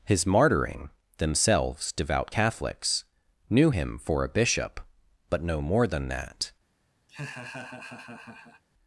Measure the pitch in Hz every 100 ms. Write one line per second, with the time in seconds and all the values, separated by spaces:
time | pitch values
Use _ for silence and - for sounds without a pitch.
0 | - 98 98 101 147 87 62 - 71 _
1 | _ - 80 76 - 92 64 62 - -
2 | 76 71 - - 110 - 60 - - -
3 | - _ _ _ _ 113 160 104 65 57
4 | - 73 65 104 117 - 60 - - _
5 | _ _ _ - 85 78 73 104 117 78
6 | 67 65 69 - - _ _ _ _ _
7 | _ - 147 127 120 135 123 127 - 120
8 | - 117 - 110 - - _ _